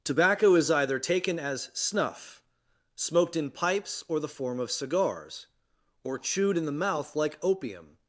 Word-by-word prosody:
Tobacco 185 +6 +5
is 165 -1 +4
either 140 -4 +2
taken 175 +6 0
as 140 -5 -5
snuff, - - -2 0.5
smoked 170 +1 +1
in 150 -4 -2
pipes 180 +8 -2
or 160 -2 -1
the 155 - -5
form 130 -4 -6
of 125 - -4
cigars, 165 +8 -2 0.6
or 130 0 -4
chewed 195 +8 0
in 165 -2 0
the 145 - -3
mouth 150 -3 -3
like 150 0 -1
opium. 100 - -3
155 Hz, 155 wpm, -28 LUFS, 140-180 Hz, 0.6 s, Tobacco